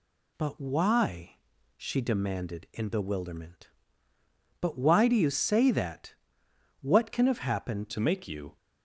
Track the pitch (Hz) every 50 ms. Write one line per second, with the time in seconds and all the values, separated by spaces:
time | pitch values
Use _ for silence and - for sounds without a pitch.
0 | _ _ _ _ _ _ _ _ 156 147 - - 139 135 131 156 180 202 233 240
1 | 214 120 90 85 82 - - _ _ _ _ _ _ _ _ _ - - - 135
2 | 120 123 110 98 101 98 95 92 90 87 87 82 - _ - - 110 104 107 107
3 | 98 98 101 92 90 87 85 82 82 80 87 _ - _ _ _ _ _ _ _
4 | _ _ _ _ _ _ _ _ _ _ _ _ - 170 - 131 127 151 170 196
5 | 233 247 240 220 175 143 - - - - 208 220 262 269 202 123 92 85 80 -
6 | - - - _ _ _ _ _ _ _ _ _ _ _ _ _ - 135 160 226
7 | 233 - - - 247 262 254 - - 135 113 98 - - 110 101 104 - - 107
8 | 107 143 190 190 - - 78 76 73 71 - _ _ _ _ _